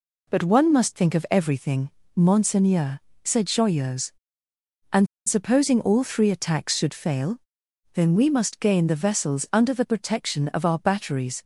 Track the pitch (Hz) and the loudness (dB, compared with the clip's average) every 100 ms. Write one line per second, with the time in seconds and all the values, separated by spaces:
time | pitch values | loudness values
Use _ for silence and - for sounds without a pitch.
0 | _ _ _ 185 175 233 330 285 214 - | _ _ _ -4 2 2 4 2 0 0
1 | 170 165 - 196 156 139 - 135 139 _ | 0 0 0 -2 0 -4 -2 -4 -6 _
2 | _ - 175 208 202 202 190 185 139 139 | _ 2 4 4 2 2 2 2 -2 -6
3 | _ - - 240 190 - 226 156 131 127 | _ -14 -4 -2 -2 0 0 0 -4 -6
4 | - _ _ _ _ _ _ _ _ 196 | -10 _ _ _ _ _ _ _ _ 0
5 | 196 _ - 214 196 262 277 240 196 220 | 0 _ -4 -4 0 0 2 0 2 0
6 | 262 - 214 185 - 156 - - 156 - | 0 0 0 0 -2 -2 -2 -4 -4 -4
7 | 175 135 143 240 _ _ _ _ _ - | -4 -2 -4 -6 _ _ _ _ _ 0
8 | 165 175 294 277 202 - 214 190 165 151 | 2 4 2 2 -2 -2 0 2 0 0
9 | 202 208 156 139 - 214 240 262 240 214 | -2 -2 -4 -4 -2 0 2 0 -2 -4
10 | - 220 - 151 147 165 170 165 196 202 | -4 -6 -4 -4 -2 -2 -2 0 0 -2
11 | - 139 127 - | -4 -6 -6 -8